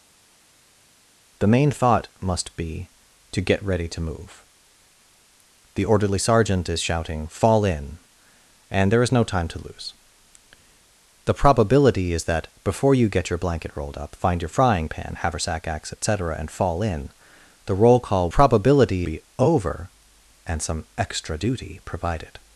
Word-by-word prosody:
The - - +2
main 135 +6 +5
thought 125 -2 +2
must 90 -2 -4
be 85 +2 -9 0.4
to - - -2
"get - - 0
ready 90 -4 -3
to 85 - -9
move." 80 -2 -11 1.3
The - - -1
orderly 105 -3 +2
sergeant 100 -6 +2
is 85 0 -1
shouting 80 -2 -4
"Fall 110 +4 +3
in!" 75 -8 -4 0.7
and 95 0 +2
there 115 +2 +5
is 120 - +1
no 120 -3 +4
time 90 -5 -3
to - - -11
lose. - - -12 1.3
The - - +1
probability 120 -8 +4
is 85 -1 -3
that 80 -1 -2 0.2
before 135 0 +3
you 120 -4 +3
get 95 -2 -2
your 90 - -2
blanket 85 -2 -6
rolled 70 -1 -10
up, 75 +2 -12
find 90 -2 -1
your 85 -2 -8
frying 110 - +3
pan, - - -10
haversack, 80 -2 -4
axe, 75 -2 -7
et - - -6
cetera, 90 -8 -2
and 80 -1 -8
"fall 90 +2 -2
in," 90 -12 -4 0.5
the 95 - -2
roll 120 +5 +7
call 95 -7 -1
probability 120 - +4
be 80 -3 -6 0.2
over, - - +1 0.6
and 80 -1 -5
some 80 -1 -5
"extra 80 - -4
duty" 100 - -5
provided. 85 -1 -8
90 Hz, 150 wpm, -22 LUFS, 80-110 Hz, 1.3 s, roll